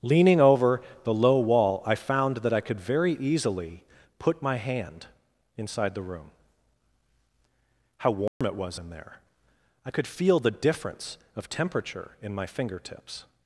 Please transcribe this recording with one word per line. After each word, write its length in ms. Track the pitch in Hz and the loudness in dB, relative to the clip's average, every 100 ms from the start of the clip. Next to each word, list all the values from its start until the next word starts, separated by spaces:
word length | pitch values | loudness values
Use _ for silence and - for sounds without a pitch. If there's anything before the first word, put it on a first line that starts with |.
Leaning 380 | 120 160 180 175 | 4 6 6 8
over 400 | 139 135 123 123 - - | 8 8 4 2 -6 -10
the 100 | - | -4
low 260 | 107 120 135 | 2 4 4
wall 440 | 113 120 101 95 | 4 4 4 0
I 100 | 107 | -2
found 420 | 110 - 135 135 120 | -2 0 0 0 -2
that 160 | 113 | 0
I 80 | 110 | 0
could 180 | - 107 | -2 -8
very 340 | 87 143 180 | -2 -2 0
easily 720 | 151 135 156 123 92 82 85 _ _ _ _ | -2 -2 0 -2 -4 -8 -14 _ _ _ _
put 220 | - 165 | -2 -2
my 160 | 139 127 | -4 -4
hand 500 | 127 127 85 80 - _ _ _ _ - | -4 -6 -8 -14 -20 _ _ _ _ -12
inside 380 | 107 - 101 | -10 -4 -4
the 80 | 101 | -4
room. 280 | 92 87 71 _ _ _ _ _ _ _ _ _ _ _ _ _ _ _ _ _ | -10 -12 -16 _ _ _ _ _ _ _ _ _ _ _ _ _ _ _ _ _
How 120 | 127 | -2
warm 340 | 101 101 _ | 0 -4 _
it 100 | 107 | -6
was 240 | 95 92 90 | -4 -8 -10
in 140 | 85 | -14
there! 300 | 80 - - _ _ _ _ _ _ 135 | -16 -18 -20 _ _ _ _ _ _ -8
I 40 | |
could 160 | - 135 | -6 -8
feel 320 | - 185 175 | -2 2 4
the 120 | 120 | 2
difference 680 | 104 143 160 - - - - _ | 0 -2 -2 -8 -12 -16 -16 _
of 140 | - - | -14 -10
temperature 680 | - 175 127 - 95 - _ | -6 -4 -4 -8 -14 -16 _
in 140 | 104 | -10
my 100 | 101 | -8
fingertips. 800 | 92 - 123 92 - - - - - _ | -8 -6 -6 -8 -14 -20 -18 -20 -20 _